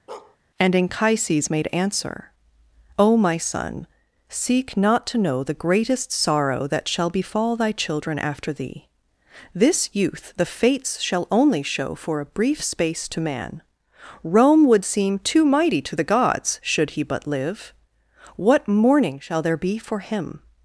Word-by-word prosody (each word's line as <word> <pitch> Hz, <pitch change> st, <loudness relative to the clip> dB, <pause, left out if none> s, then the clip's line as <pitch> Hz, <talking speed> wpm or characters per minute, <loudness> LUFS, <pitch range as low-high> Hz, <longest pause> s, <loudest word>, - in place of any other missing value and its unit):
And 185 Hz, 0 st, +4 dB
Anchises 185 Hz, -3 st, +1 dB
made 155 Hz, -1 st, -1 dB
answer, 195 Hz, +4 st, -3 dB, 0.7 s
"O 220 Hz, +3 st, +6 dB
my 175 Hz, -6 st, +2 dB
son, 165 Hz, -, -6 dB, 0.4 s
seek 255 Hz, -3 st, -1 dB
not 215 Hz, +4 st, +2 dB
to 240 Hz, -, -3 dB
know 135 Hz, -, 0 dB
the 155 Hz, -, -5 dB
greatest 225 Hz, -, 0 dB
sorrow 140 Hz, -4 st, 0 dB
that 155 Hz, +1 st, -3 dB
shall 170 Hz, -1 st, 0 dB
befall 215 Hz, +5 st, -2 dB
thy 225 Hz, -2 st, 0 dB
children 155 Hz, -5 st, -4 dB
after 150 Hz, +1 st, -5 dB
thee. 135 Hz, -2 st, -12 dB, 0.6 s
This 245 Hz, -, +3 dB
youth 200 Hz, -3 st, -3 dB
the 175 Hz, -, +1 dB
Fates 255 Hz, +6 st, 0 dB
shall 180 Hz, -2 st, -2 dB
only 245 Hz, -, +3 dB
show 135 Hz, -1 st, -4 dB
for 155 Hz, -3 st, -5 dB
a 145 Hz, -, -7 dB
brief 230 Hz, -, -2 dB
space 165 Hz, -2 st, -2 dB
to 165 Hz, -, -5 dB
man. 145 Hz, -7 st, -7 dB, 0.6 s
Rome 270 Hz, -, +6 dB
would 215 Hz, -5 st, +5 dB
seem 195 Hz, 0 st, -1 dB
too 315 Hz, +10 st, +3 dB
mighty 310 Hz, +3 st, +3 dB
to -, -, -8 dB
the -, -, 0 dB
Gods -, -, +1 dB
should 155 Hz, -3 st, 0 dB
he 150 Hz, -, -4 dB
but 150 Hz, -, -7 dB
live! 145 Hz, +8 st, -5 dB, 0.6 s
What 285 Hz, +1 st, +3 dB
mourning 215 Hz, -, +3 dB
shall 160 Hz, +2 st, -4 dB
there 165 Hz, -1 st, 0 dB
be 185 Hz, +7 st, -3 dB
for 220 Hz, -2 st, -7 dB
him! 195 Hz, -5 st, -7 dB
190 Hz, 155 wpm, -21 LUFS, 160-230 Hz, 0.7 s, O